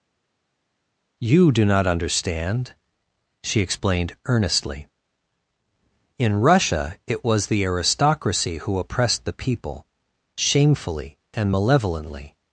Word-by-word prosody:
"You 155 +7 +5
do 115 -4 +3
not 95 -1 +2
understand," 90 +5 -2 0.7
she - - 0
explained 90 -3 -2
earnestly. 105 - -1 1.3
"In 110 -4 +1
Russia 100 - +3
it 115 -2 -4
was 110 -4 +1
the 105 -3 0
aristocracy 90 - +1
who 95 +5 -4
oppressed 110 +5 -1
the - - -5
people, 125 -3 -7 0.5
shamefully 85 - +1 0.2
and 100 -3 -2
malevolently. 85 - -1
100 Hz, 95 wpm, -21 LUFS, 85-120 Hz, 1.3 s, You